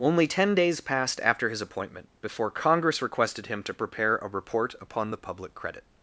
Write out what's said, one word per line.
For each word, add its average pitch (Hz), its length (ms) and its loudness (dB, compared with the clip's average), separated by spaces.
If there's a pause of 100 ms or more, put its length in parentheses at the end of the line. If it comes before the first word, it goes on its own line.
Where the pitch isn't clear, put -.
Only 170 260 4
ten 196 280 2
days 175 260 4
passed 131 400 -2
after 117 300 2
his 110 100 -4
appointment 95 480 -8 (140)
before 107 280 -2
Congress 160 520 2
requested 113 460 -2
him 104 160 -4
to 95 100 -6
prepare 110 420 0
a 104 140 -6
report 110 500 -2
upon 107 320 -4
the 107 60 -6
public 92 380 -10
credit. 90 280 -10 (200)